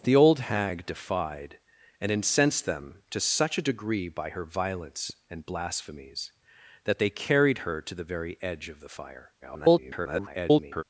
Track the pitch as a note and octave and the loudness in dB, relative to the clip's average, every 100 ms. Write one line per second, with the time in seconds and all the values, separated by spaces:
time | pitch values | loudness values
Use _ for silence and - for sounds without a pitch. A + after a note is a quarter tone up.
0 | - C3+ D#3 D3+ A#2 G#2 G2+ F2 F2 E2 | 6 8 10 8 0 0 0 -4 -8 -10
1 | - F#2 D#2 D2 C#2+ - _ _ - _ | -4 -2 -2 -6 -12 -16 _ _ -20 _
2 | G#2 G#2 G2+ - D3 - - D2+ C#2+ D#2+ | -2 0 2 4 4 2 -4 -6 -8 -18
3 | _ G#2+ - - D#3 - C#3+ A2 G#2+ A2 | _ -4 -2 0 0 0 -2 -2 -2 -4
4 | F2 D#2+ D#2 F2+ D#2+ F#2 F#2 F#2+ D#2 - | -4 -6 -8 -8 -6 -2 -2 -4 -8 -10
5 | - - _ E2 D#2 F2 F2 - - D2 | -10 -12 _ -14 -8 -6 -4 -6 -10 -16
6 | C2+ - - _ _ - - - - G2+ | -12 -12 -12 _ _ -20 -20 -10 -4 0
7 | G#2 - - C#3+ C#3+ A#2+ F2+ D#2 - F2 | 0 -2 2 4 6 2 -4 -6 -6 -10
8 | E2 F2 E2 - F#2 E2 E2 D2 C#2+ - | -6 -6 -6 -6 -6 -6 -12 -14 -16 -14
9 | C2+ B1+ - _ C2 - D#3 E3+ - - | -14 -16 -20 _ -16 2 6 4 2 -6
10 | D#2+ E2+ G2+ F2+ F2 D3 D2 D#2+ | -4 -4 -4 -4 4 4 4 -8